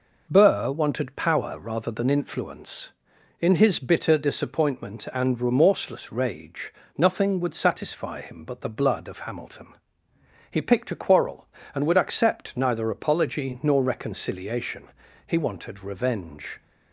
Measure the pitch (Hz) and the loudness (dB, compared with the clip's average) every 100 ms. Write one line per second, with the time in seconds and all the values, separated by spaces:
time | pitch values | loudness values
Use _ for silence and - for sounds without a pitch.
0 | _ _ _ 160 208 101 117 147 147 139 | _ _ _ 6 6 6 -2 0 0 0
1 | 135 - 170 151 107 78 101 113 117 107 | -6 -2 0 0 -2 -8 -6 -4 -4 -2
2 | 123 143 - - 85 73 - - - _ | 2 2 -2 -8 -8 -10 -14 -14 -16 _
3 | _ _ _ _ 170 170 214 - 127 165 | _ _ _ _ 2 6 6 4 2 2
4 | - 156 143 - 127 - 147 131 107 110 | 4 4 2 -2 -4 0 0 0 -8 -10
5 | - 127 131 117 123 127 170 - - 113 | -6 0 0 2 0 6 4 4 -6 -10
6 | - 107 127 78 80 - - - - - | -8 -2 -2 -4 -14 -14 -14 -16 -16 0
7 | 175 - 196 185 170 - 180 - - - | 0 2 0 2 -2 0 0 0 -10 -8
8 | - 73 - 92 80 123 117 110 139 92 | -8 -8 -12 -14 -12 -8 -8 0 0 0
9 | 87 92 - 95 - - - - _ _ | -6 -12 -10 -10 -14 -18 -20 -20 _ _
10 | _ _ _ _ _ 165 - 233 - - | _ _ _ _ _ -4 2 2 2 -8
11 | - 185 107 67 _ - - 139 147 175 | 4 4 4 -6 _ -20 -10 -2 2 2
12 | - - 226 - - - 131 113 113 - | 2 2 0 0 -10 -2 0 0 -2 -2
13 | - 165 151 - 135 127 147 139 127 - | 0 2 0 -2 -6 -2 2 2 2 -2
14 | 113 95 - 92 95 120 - 80 - _ | -6 -6 -6 -6 -4 -6 -6 -12 -16 _
15 | - - - 170 139 95 - 98 95 98 | -20 -20 -4 -2 -2 -4 -12 -10 -10 -2
16 | 127 110 82 76 - - _ _ _ | 0 0 -4 -12 -14 -14 _ _ _